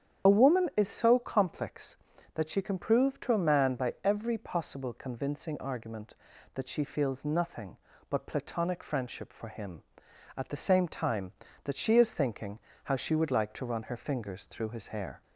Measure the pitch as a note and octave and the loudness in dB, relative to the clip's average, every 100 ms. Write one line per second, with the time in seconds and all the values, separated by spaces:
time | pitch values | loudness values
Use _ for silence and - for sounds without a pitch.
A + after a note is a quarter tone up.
0 | _ _ G3 G3+ C4+ F4+ F#4 - G3+ - | _ _ 4 8 6 6 2 0 0 2
1 | A3+ A#3+ - - F3+ - G#2+ - - - | 4 4 4 2 0 -2 -10 -6 -8 -8
2 | _ - - - D#3 G3+ F#3+ F#3+ - A3+ | _ -20 -10 -4 -2 -2 -2 -6 2 4
3 | C4+ - - A3 E3 D3 C3 B2 B2+ - | 4 -2 -2 2 4 4 2 2 -2 0
4 | G3 G#3 A3+ A3+ - F3 - C#3 C3 - | 0 0 -2 -4 -2 -4 -2 -4 -6 -6
5 | C3 A#2+ C#3 C#3+ - D3 C3+ B2+ A2+ A2 | -8 -4 -4 -2 -4 -4 -4 -6 -6 -10
6 | G#2 - - - - - - - C#3+ - | -10 -18 -20 -20 -10 -8 -4 -2 -2 0
7 | C#3 C3 D3 D#3+ E3+ - G2+ - _ - | 0 0 -2 -2 -2 -6 -10 -12 _ -20
8 | _ C#3+ - D3 - - F3 F3 - C#3 | _ -4 -2 -4 -4 -4 -2 -4 -4 -4
9 | B2 - G#2 - A2 - G2 E2 _ - | -4 -8 -12 -12 -12 -8 -8 -10 _ -20
10 | _ - - - C3+ C#3 - F#3 F3+ - | _ -20 -14 -10 -6 -2 4 4 2 -2
11 | D3 A2 F#2 _ - - - - - A#3 | -2 -2 -4 _ -20 -10 -6 -2 4 6
12 | A#3 - C3 - G#2 G#2+ _ - - C3+ | 6 2 -2 -2 -10 -10 _ -20 -4 -2
13 | - D#3 D#3+ A#2+ G#2+ - A#2+ A2+ - A#2+ | 2 0 2 2 0 -4 -4 -4 -4 -8
14 | - C3 A2 F#2 - - A2 A2+ - G#2+ | -4 -4 -4 -8 -10 -6 -6 -4 -6 -4
15 | F2 - _ | -6 -10 _